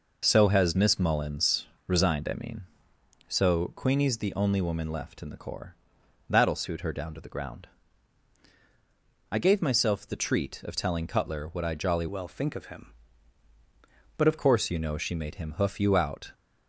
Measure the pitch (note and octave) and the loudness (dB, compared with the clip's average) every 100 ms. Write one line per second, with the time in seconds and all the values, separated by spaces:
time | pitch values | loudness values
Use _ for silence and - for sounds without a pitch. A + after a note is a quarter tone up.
0 | _ _ - A2 G#2 G2+ F2+ F2 G#2 - | _ _ 2 6 6 6 4 4 2 2
1 | E2+ D#2 D2+ C#2+ - - - _ - F2+ | 2 0 -2 -2 -2 -2 -6 _ -2 2
2 | F2 D#2 - - - D2+ F#2 _ _ _ | 2 0 -2 -6 -8 -10 -14 _ _ _
3 | _ _ _ - F#2+ E2+ F2 - C3 C#3 | _ _ _ 2 4 4 0 -2 0 2
4 | C#3+ A2+ G#2 - G2+ G2 F2 E2 D#2+ D#2 | 0 0 -4 0 2 2 0 -2 -2 -4
5 | - - D2+ - - - - - _ _ | -8 -10 -12 -10 -10 -10 -12 -16 _ _
6 | _ _ - A2 A2+ D#2 - E2 E2+ D2 | _ _ 2 4 4 0 -6 -4 -4 -4
7 | D#2+ D#2 - - C#2 A#1 - _ _ _ | -8 -10 -10 -8 -8 -10 -16 _ _ _
8 | _ _ _ _ _ _ _ _ _ _ | _ _ _ _ _ _ _ _ _ _
9 | _ _ _ A2 F3 G3 D3+ B2 A2+ G2+ | _ _ _ 0 2 4 2 2 0 0
10 | - G#2+ - A#2 C#2 - - - F#2+ E2+ | -4 -8 0 0 0 -8 -10 -4 -2 -2
11 | E2 A#2 - D2+ D2+ F2 E2 D#2+ F#2 E2+ | 0 0 0 -4 -4 -4 -4 -2 0 0
12 | E2 G2 F2 - C#3+ F#2+ - F2 - - | -2 -6 -8 -6 -4 -4 -12 -18 -18 -20
13 | - _ _ _ _ _ _ _ _ _ | -20 _ _ _ _ _ _ _ _ _
14 | _ - A#2+ - C#3 A#2+ - E2+ D#2+ D2+ | _ 2 2 4 4 4 2 -2 -2 -4
15 | - E2+ D#2 - D#2+ D2+ G2+ - G2+ F#2 | -4 -4 -6 -6 -8 -2 -2 2 2 4
16 | D2+ - - - _ _ | 2 -6 -14 -20 _ _